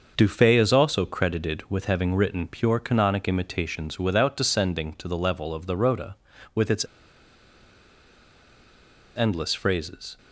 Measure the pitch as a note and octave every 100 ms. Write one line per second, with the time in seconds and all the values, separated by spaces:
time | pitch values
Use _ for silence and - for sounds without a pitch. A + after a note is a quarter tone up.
0 | _ - G#2+ - A#2 A#2+ G#2 C3 D3+ -
1 | E2+ - F2+ E2 E2 D#2 - F#2+ - F2+
2 | F2+ F#2 G2+ F2+ E2 - A#2 A#2 - A#2
3 | G2+ G2 G2 F#2 F2+ - E2 - D#2 -
4 | F#2 G2 C3+ C#3 C3 - F#2 E2 D#2 -
5 | E2+ E2+ F2+ D#2+ D#2 D#2+ F2+ F2+ B2 B2
6 | E2+ - _ - - - G#2+ G#2 - _
7 | - _ - _ - - - - - -
8 | - - - - - - - - - -
9 | - - A2+ E2 D2+ - G2 F2+ D#2 -
10 | - - -